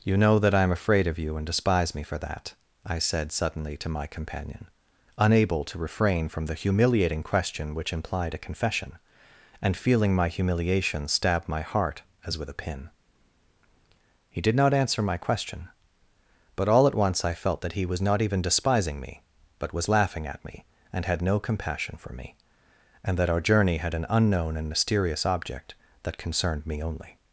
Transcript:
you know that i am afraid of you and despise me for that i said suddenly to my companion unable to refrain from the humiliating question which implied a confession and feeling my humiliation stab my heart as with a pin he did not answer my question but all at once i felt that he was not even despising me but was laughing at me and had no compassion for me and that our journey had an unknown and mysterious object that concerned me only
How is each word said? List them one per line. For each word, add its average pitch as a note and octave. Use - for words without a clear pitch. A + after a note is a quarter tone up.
you F#2+
know G#2+
that G2+
i F#2+
am F#2
afraid G2
of E2
you D#2
and D#2
despise F2
me D2+
for D2+
that D2+
i E2
said D#2+
suddenly D2+
to -
my D2
companion C#2+
unable G#2+
to -
refrain E2
from D#2+
the D#2
humiliating G2
question D#2+
which D#2+
implied E2+
a D#2
confession -
and F#2+
feeling G#2+
my F2+
humiliation F2
stab F2
my D#2
heart F2+
as D#2
with D2
a C#2
pin D2
he -
did A2
not C#3
answer C3+
my F#2
question -
but F#2+
all A#2+
at -
once G2
i E2+
felt F2
that F2
he F#2+
was F2+
not G2+
even G2
despising F2
me C2
but D2
was E2+
laughing G2+
at -
me -
and E2+
had F2
no F#2+
compassion -
for -
me B1
and F2+
that F2
our E2+
journey G2
had E2
an D#2+
unknown F#2+
and D#2
mysterious F2
object F2
that -
concerned D#2+
me D#2
only D#2